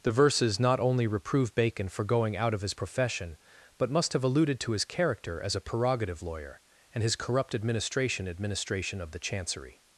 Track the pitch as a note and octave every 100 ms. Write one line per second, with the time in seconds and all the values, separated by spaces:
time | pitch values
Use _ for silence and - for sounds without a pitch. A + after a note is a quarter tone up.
0 | B2+ A#2 C#3+ - A#2 G2+ B2 B2+ B2+ B2+
1 | A2+ G#2 - C#3+ A#2+ - A#2 - F#2+ -
2 | G#2+ A#2+ A2 G2 A#2 G#2+ G2 - F#2+ -
3 | B2 - E2+ D#2 - - - _ B2 D#3
4 | D#3+ C#3+ C3 C#3 D3+ C3 - G#2 - -
5 | F3 A#2 - E2+ G2+ G2+ - A#2 B2 C3
6 | G2+ E2 F2 D#2+ C#2 - _ _ _ A#2+
7 | A2 - - B2+ C3 B2+ A2 A2+ - C3+
8 | C3 - F#2 F2 G#2 G2 - G2 - G2+
9 | E2 F2 - G2+ E2+ - C2 - _